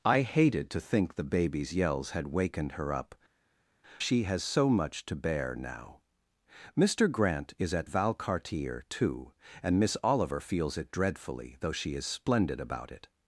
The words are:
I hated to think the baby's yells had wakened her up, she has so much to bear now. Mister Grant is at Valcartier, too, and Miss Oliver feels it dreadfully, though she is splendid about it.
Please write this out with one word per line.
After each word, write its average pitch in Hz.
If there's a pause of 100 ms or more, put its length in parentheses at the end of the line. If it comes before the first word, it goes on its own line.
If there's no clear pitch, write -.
I 127
hated 131
to 85
think 92
the -
baby's 76
yells 73
had 82
wakened 80
her 73
up, 67 (840)
she 120
has 92
so 139
much 87
to 90
bear 71
now. 60 (720)
Mister 202
Grant 87
is 87
at 78
Valcartier, 87
too, 64 (300)
and 90
Miss 104
Oliver 95
feels 80
it 80
dreadfully, 65
though 80
she 73
is 69
splendid 92
about 60
it. - (180)